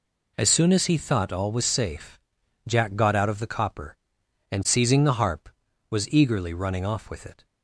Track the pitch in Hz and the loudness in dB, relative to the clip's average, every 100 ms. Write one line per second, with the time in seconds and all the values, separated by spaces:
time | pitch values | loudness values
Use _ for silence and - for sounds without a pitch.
0 | _ _ _ - 104 - 170 185 - 165 | _ _ _ -2 0 4 4 4 2 -2
1 | - 127 98 90 101 117 - - 101 76 | 0 -2 0 -4 -4 -2 -2 -2 -4 -6
2 | - - _ _ _ _ - 117 110 101 | -16 -20 _ _ _ _ -2 0 0 2
3 | 110 104 104 104 110 - 104 - 76 - | 2 2 0 -2 -8 -4 -4 -6 -16 -18
4 | _ _ _ _ _ 101 95 123 120 135 | _ _ _ _ _ -4 0 0 4 4
5 | 147 113 104 78 - _ _ _ _ 107 | 2 2 -2 -2 -12 _ _ _ _ -6
6 | 107 151 135 104 87 85 95 92 95 107 | 0 2 4 2 -4 -4 -4 -2 -4 -6
7 | - 76 - - _ _ | -8 -16 -16 -20 _ _